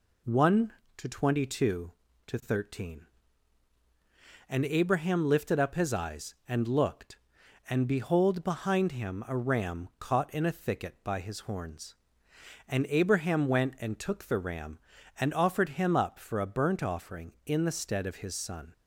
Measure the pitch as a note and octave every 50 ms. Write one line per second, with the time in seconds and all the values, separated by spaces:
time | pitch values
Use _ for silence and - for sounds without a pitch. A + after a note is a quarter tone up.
0 | _ _ _ _ _ B2 A#2 B2+ D3 E3+ G3 A3 A3+ G#3+ - _ _ _ _ -
1 | - C3 - - - C#3 C#3+ D3 C3+ C3 - - C#3 A2 F#2 F2 F2 E2+ - _
2 | _ _ _ _ _ - - A#2 - - A2+ G2+ G2+ _ - - G2+ E2+ D#2+ D2
3 | D2 _ _ _ _ _ _ _ _ _ _ _ _ _ _ _ _ _ _ _
4 | _ _ _ _ - - - - - _ C#3 C3 C3 C3 D3+ D#3+ F3 F3 G3 E3+
5 | D#3 F#3+ F#3 F3 D#3+ C#3+ C#3+ D3+ - - F3 C#3+ C#3 C#3 - E3 F3 D3 A#2+ F2+
6 | E2+ D#2+ D2+ D2+ - - - _ _ - B2 A#2+ A#2 A2+ B2+ D3 C#3 F2+ - _
7 | - _ - _ _ _ _ _ - - - - _ - B2+ B2+ B2+ B2+ C3+ C3
8 | A#2 - E3+ F3 F#3 G3 F#3+ F3+ - F#3+ E3 - - G3 F#3+ F#3+ F#3+ F3 C#3 B2
9 | A2 F#2+ F#2+ G2 G#2+ - C3 B2+ A#2+ C3 C3+ A#2 G2 F2 F2 E2+ F2+ - _ _
10 | - - C3 B2 - - - D3+ D#3 E3+ D#3+ - - - G2+ - - E2+ - _
11 | _ G2+ G2 F#2+ F2 G#2 G#2 - - - G#2 F#2 E2+ D#2+ D#2 D2 - - - _
12 | _ _ _ _ _ _ - - - - - - - - C3 C3 C#3 C#3 C#3+ D#3
13 | F3+ F3+ G#3+ F3 D3+ F3+ E3 D#3 D3 C3 C3 B2+ C3 C3 B2+ - A#2+ A2 G#2+ -
14 | - - G3+ - - - C3 G2 F2+ F2+ E2+ D#2+ D2+ D#2 D#2 - _ _ - -
15 | - - _ - C3 D3 D#3 D#3 E3+ F#3 - - F#3+ D3 C#3 - F#3 F3+ E3+ C#3
16 | G2 F2 - - - - A#2 G#2 G2 G2 - - E3 F3 F#3+ F#3 D#3 G2+ F2 E2+
17 | - - F#2 E2+ E2 D#2+ _ _ _ - D3+ D#3 E3 E3 D#3+ - - - G#2+ G2
18 | F#2 F#2+ F2+ - - F#2+ - - - - F2+ D#2+ D2 D#2+ - _ _